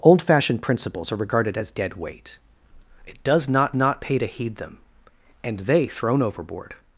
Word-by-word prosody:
Old 170 +3 +9
fashioned 150 -9 +3
principles 125 -3 -3
are 110 - -3
regarded 110 0 -1
as - - -5
dead - - -5
weight. - - -12 0.7
It - - -21
does 145 0 +2
not 135 +1 +2
not 130 +2 +2
pay 135 - -1
to 125 - -2
heed 115 -3 -8
them, - - -13 0.6
and 110 -5 -6
they 145 - +3
thrown 120 +4 0
overboard. 100 -8 -7
130 Hz, 170 wpm, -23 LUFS, 110-140 Hz, 0.7 s, Old